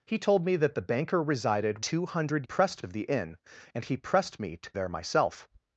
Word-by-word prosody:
He 225 - -2
told 200 -3 +4
me 185 0 +3
that 150 -4 +3
the - - -2
banker 165 +4 +1
resided 110 -7 0
two 165 +9 0
hundred 155 -6 -1
pressed 185 +9 +1
of 90 - -10
the 105 - -4
inn, 90 - -2 0.4
and - - -5
he - - -2
pressed - - +1
me 80 - -7
to - - -14
there 95 -1 -4
myself. 80 -1 0
145 Hz, 210 wpm, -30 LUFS, 105-175 Hz, 0.4 s, told